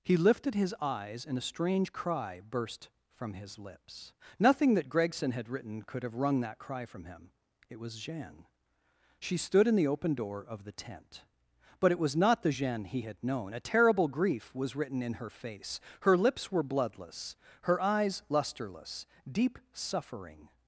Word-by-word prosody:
He 180 - +5
lifted 225 - +4
his 195 -3 +1
eyes, 115 -4 -4
and 130 -4 -3
a 125 - -3
strange 185 +2 0
cry 160 - -4
burst 110 +2 -6 0.2
from 115 -4 -9
his 100 +3 -13
lips. 100 -2 -15 0.3
Nothing 265 - +7
that 165 -10 +1
Gregson 165 -2 +1
had 120 -2 -6
written 110 -4 -8
could 125 +2 -8
have 120 -2 -6
wrung 140 +1 +2
that 110 -2 -7
cry 130 -3 -8
from 95 -6 -16
him. 85 -1 -18 0.4
It 115 - -14
was 115 -1 -9
Jeanne. 155 +4 -10 0.7
She 180 - -2
stood 195 +6 +5
in 235 - +5
the 175 -8 +5
open 150 +3 0
door 100 -4 -6
of 110 -4 -12
the 105 - -12
tent. - - -14 0.6
But 185 -1 +6
it 175 - 0
was 150 -3 0
not 225 +7 +5
the 165 - +4
Jeanne 130 -6 -2
he 125 +5 -5
had 110 -2 -12
known. 120 -5 -3
A 120 - -7
terrible 225 -6 +6
grief 145 - -1
was 130 0 -4
written 135 -3 -3
in 120 -1 -4
her 115 -2 -9
face. 110 -2 -9 0.2
Her 190 -2 +7
lips 235 +5 +2
were 170 -4 +2
bloodless, 135 0 -4 0.3
her 175 0 +3
eyes 205 0 +1
lusterless; 135 -8 -3 0.3
deep 240 - +1
suffering 95 - -7
135 Hz, 180 wpm, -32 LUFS, 115-180 Hz, 0.7 s, Nothing